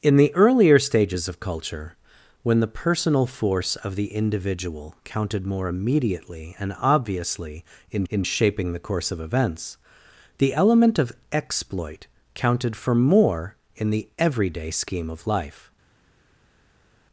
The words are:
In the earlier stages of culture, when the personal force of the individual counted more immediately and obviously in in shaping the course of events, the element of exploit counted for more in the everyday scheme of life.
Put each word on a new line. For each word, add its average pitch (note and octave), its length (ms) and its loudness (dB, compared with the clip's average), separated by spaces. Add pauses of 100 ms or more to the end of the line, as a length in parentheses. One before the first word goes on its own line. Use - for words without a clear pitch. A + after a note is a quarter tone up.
In C#3+ 140 6
the C#3+ 160 6
earlier G3 460 6
stages F#2+ 480 0
of F2+ 120 -10
culture, D#2+ 540 -8 (480)
when A#2 180 2
the A2 140 -2
personal D3+ 540 0
force F#2+ 480 -2
of G2 200 -8
the G2+ 200 -4
individual F#2 800 -4 (100)
counted G#2 400 -4
more F#2+ 220 -4
immediately F#2 920 -4
and G2 220 -6
obviously F#2 840 -2 (280)
in G2+ 180 -2
in G2+ 140 -2
shaping G2 500 0
the F2 80 -8
course - 320 -4
of E2 80 -8
events, F#2 560 -4 (600)
the C#3 140 2
element A3+ 460 4
of B2 140 0 (180)
exploit E2+ 760 -6 (280)
counted B2 400 0
for B2 200 -2
more A#2+ 600 4 (220)
in G#2+ 140 -2
the G#2+ 180 -4 (100)
everyday F#2+ 520 0
scheme E2 380 -6
of D#2+ 160 -12
life. F2+ 460 -4 (1400)